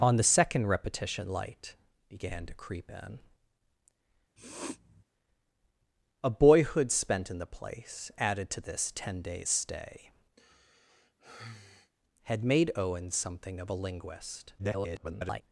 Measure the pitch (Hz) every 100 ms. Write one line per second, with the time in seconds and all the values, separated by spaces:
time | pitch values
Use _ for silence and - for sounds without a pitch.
0 | 123 120 113 - 165 131 104 92 - -
1 | - - 95 92 101 - - - _ _
2 | _ 98 90 87 87 - - 90 - 92
3 | 98 120 - _ _ _ _ _ _ _
4 | _ _ _ _ - - - - _ -
5 | _ _ _ _ _ _ _ _ _ _
6 | _ _ 131 110 143 160 147 165 127 -
7 | - 98 95 87 87 - - - - -
8 | - - 110 101 98 - - - - -
9 | - 92 85 87 90 - - 80 - -
10 | - _ _ _ _ _ _ _ _ _
11 | _ _ - - 113 107 101 - _ _
12 | _ _ - 113 120 147 165 - 92 90
13 | 90 - 90 87 95 90 90 92 95 90
14 | 82 80 - - - - 98 98 98 85
15 | - 95 98 104 _